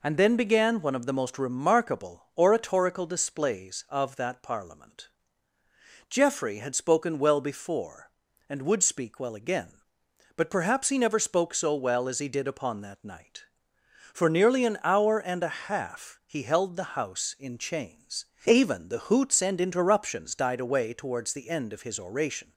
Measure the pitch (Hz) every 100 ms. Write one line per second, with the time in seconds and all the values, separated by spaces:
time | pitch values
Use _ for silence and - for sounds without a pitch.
0 | 143 151 202 233 214 220 220 226 151 131
1 | 120 135 127 - 131 127 156 233 233 135
2 | 92 85 _ - 180 226 - 185 180 180
3 | 170 175 - - 143 98 92 - - 139
4 | 135 131 123 127 - 113 90 76 57 -
5 | - _ _ _ _ _ _ _ - -
6 | _ 240 277 277 117 101 131 127 - 160
7 | 175 156 151 147 143 - - 151 - -
8 | - _ _ _ _ 143 139 214 - -
9 | 117 - 127 107 120 180 87 _ _ _
10 | _ _ _ - 120 190 170 262 - 277
11 | 233 208 - 180 170 - 156 147 127 123
12 | 127 120 143 139 135 135 131 104 101 98
13 | 107 87 _ - - _ _ _ _ _
14 | - - 165 165 220 262 240 208 165 196
15 | 214 220 185 180 170 - - 196 90 -
16 | - - _ 147 117 165 190 175 175 -
17 | 104 92 - - 135 120 - 160 95 _
18 | _ - - _ - 240 220 98 85 113
19 | - 247 269 - 190 185 185 175 180 208
20 | - 101 80 - 131 127 123 135 113 120
21 | 139 120 110 147 135 165 113 104 123 101
22 | 90 120 151 - -